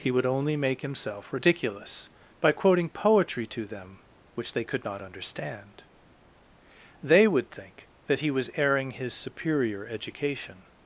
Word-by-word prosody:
He 130 - -1
would 125 0 +2
only 135 +4 0
make 130 -3 -1
himself 120 -8 -5
ridiculous 135 -7 +1 0.3
by - - +5
quoting 180 -3 +3
poetry 195 - +3
to 110 +1 -6
them 95 -3 -14 0.3
which - - -3
they - - -1
could - - -5
not 100 -1 -6
understand. 95 -2 -5 1.2
They 190 +9 +8
would 210 - 0
think - - -17 0.2
that 140 -1 +1
he 150 -1 0
was 130 -2 -1
airing 140 -2 +2
his 125 -1 -4
superior 120 -11 0
education. 135 +5 -6
135 Hz, 145 wpm, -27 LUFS, 110-150 Hz, 1.2 s, They